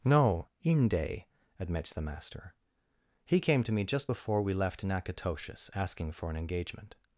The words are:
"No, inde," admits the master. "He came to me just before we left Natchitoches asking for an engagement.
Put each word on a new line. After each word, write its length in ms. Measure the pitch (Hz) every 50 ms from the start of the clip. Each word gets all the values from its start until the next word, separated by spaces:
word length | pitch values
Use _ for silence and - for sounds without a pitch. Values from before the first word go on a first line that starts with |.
| -
"No, 440 | 127 143 151 139 113 87 85 - _ _ _ -
inde," 600 | 160 165 151 127 107 98 82 78 - - - - _ _ _ _ _ _ -
admits 340 | 95 85 87 82 78 - -
the 80 | -
master. 540 | 78 73 73 76 - - - - - 87 _ _ _ _ _ _ _ _ _ _ _ _ _ _ _
"He 140 | - 170 185
came 240 | - - 151 131 117
to 80 | -
me 120 | 110 104 101
just 260 | 95 135 143 -
before 360 | - - - - - 107 104
we 120 | 104 98 98
left 300 | 95 95 92 - - -
Natchitoches 880 | 98 95 92 - - 90 - - 92 80 - - - - - - - -
asking 380 | 98 98 87 - - 85 78
for 180 | 78 - - 82
an 60 | 80
engagement. 580 | 80 82 80 90 87 87 - - - 104 104 - _ _ _ _